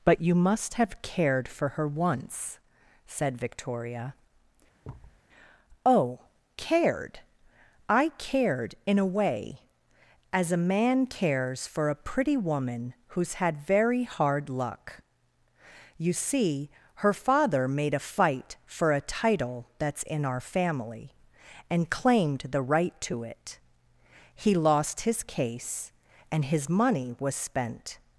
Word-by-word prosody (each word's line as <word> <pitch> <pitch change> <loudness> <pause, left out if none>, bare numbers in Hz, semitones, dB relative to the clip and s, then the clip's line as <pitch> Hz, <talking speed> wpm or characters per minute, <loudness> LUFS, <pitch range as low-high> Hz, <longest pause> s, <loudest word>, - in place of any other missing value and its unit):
"But 175 -1 +6
you 175 +1 +4
must 190 +5 +2
have 235 -3 0
cared 135 -8 +1
for 145 - -3
her 155 +2 -2
once," 170 +4 -2 0.5
said 140 -5 -3
Victoria. 120 +1 -7 1.7
"Oh, 200 - +5 0.4
cared! 335 +9 +1 0.7
I 285 +6 +5
cared 235 - -1
in 200 0 +4
a 195 - +3
way, 190 0 -1 0.7
as 180 -2 +1
a 175 0 +2
man 245 +6 +3
cares 130 - -1
for 150 -2 -1
a 145 0 -5
pretty 280 +2 +1
woman 130 - -3
who's 175 -2 -2
had 165 -6 -1
very 230 +5 +4
hard 145 -9 0
luck. 130 -3 -7 1.0
You 175 +2 +1
see 165 - 0 0.3
her 205 -1 +3
father 260 - +3
made 145 +2 -1
a 145 - +2
fight 150 -6 0
for 160 -3 +1
a 140 -1 +2
title 125 - -1
that's 145 -1 -3
in 150 -3 -3
our 125 -1 -2
family, 130 - -3 0.6
and 170 -2 +1
claimed 190 - +3
the 140 -1 -2
right 155 +6 +1
to 115 - -5
it. 115 - -13 0.8
He 210 - +3
lost 150 -5 +3
his 230 0 0
case, 125 - -5 0.4
and 155 -1 0
his 150 +1 -1
money 175 - +2
was 140 0 -2
spent. 125 -4 -5
155 Hz, 125 wpm, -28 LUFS, 130-195 Hz, 1.7 s, But